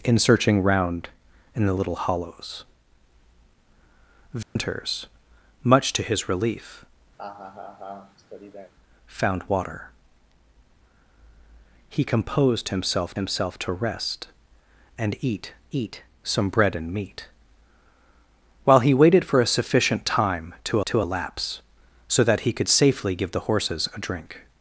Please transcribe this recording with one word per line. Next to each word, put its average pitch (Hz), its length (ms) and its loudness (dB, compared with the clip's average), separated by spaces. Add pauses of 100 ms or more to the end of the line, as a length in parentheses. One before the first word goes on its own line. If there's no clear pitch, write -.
In 117 140 4
searching 107 460 6
round 92 460 0 (460)
in 104 120 0
the 95 80 2
little 92 240 -2
hollows - 640 -6 (1700)
Venters, - 760 -6 (540)
much 127 300 4
to - 120 -4
his - 260 -4
relief, 101 560 -4 (2250)
found 95 400 -4
water. - 460 -6 (2000)
He - 140 -2
composed 123 680 0
himself 92 440 -2
himself 98 440 -4
to - 120 -6
rest 95 560 -6 (720)
and 107 220 -2
eat 113 340 -6 (160)
eat 123 320 -6 (180)
some 101 280 -2
bread 98 260 2
and 82 160 -6
meat, 98 360 -8 (1400)
while 135 160 8
he 135 120 4
waited 165 320 6
for 135 160 4
a 117 60 2
sufficient - 580 0
time 90 500 -2 (100)
to 113 220 0
to 117 160 0
elapse 90 600 -6 (480)
so - 160 4
that 107 180 2
he 113 120 -2
could 101 160 -2
safely 123 460 4
give 90 160 -4
the - 160 -4
horses 95 460 -2
a 104 60 -10
drink. - 460 -10 (160)